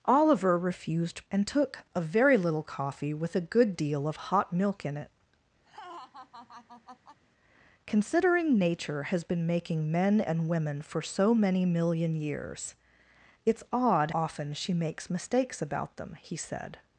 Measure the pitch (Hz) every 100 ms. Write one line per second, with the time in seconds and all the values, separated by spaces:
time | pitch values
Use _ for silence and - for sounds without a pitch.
0 | - 269 311 190 185 175 180 180 - 165
1 | 170 - _ 196 202 285 285 - _ 180
2 | 160 208 277 247 175 156 156 - 139 -
3 | 147 151 165 196 170 226 233 180 151 143
4 | 147 - - 190 - 175 202 190 143 147
5 | 143 _ _ _ _ _ _ - 359 339
6 | 254 269 254 240 240 240 233 240 226 254
7 | - - _ _ _ _ _ _ - 214
8 | 202 330 359 349 330 226 175 170 - 147
9 | 143 175 165 175 165 170 - 160 156 170
10 | 196 214 - 165 160 170 151 143 - 165
11 | - - 196 233 202 185 185 170 170 165
12 | 165 160 151 135 - - - - _ _
13 | _ _ - _ - 220 - 247 247 170
14 | 151 160 160 - 147 147 - 170 160 -
15 | - 180 - 247 254 - 147 143 143 -
16 | - - - 165 - - - - _